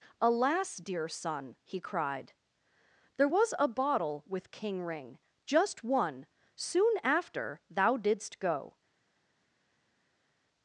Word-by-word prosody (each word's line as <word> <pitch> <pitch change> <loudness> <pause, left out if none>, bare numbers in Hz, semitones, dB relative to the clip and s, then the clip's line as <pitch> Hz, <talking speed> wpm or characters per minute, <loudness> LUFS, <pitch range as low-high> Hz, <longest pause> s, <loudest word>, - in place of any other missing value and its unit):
Alas, 265 +11 +3
dear 175 -3 -4
son!'' 150 -7 -6
he 190 - -7
cried. 160 -7 -4 0.8
There 280 - +6
was 395 +10 +4
a 285 - +5
bottle 220 - 0
with 190 -1 -7
King 200 -4 -5
Ring, 155 -8 -8 0.3
just 350 - +3
one, 180 - 0 0.3
soon 415 +6 +3
after 335 - 0
thou 200 +6 +4
didst 215 -1 -1
go. - - -2
215 Hz, 105 wpm, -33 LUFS, -, 0.8 s, There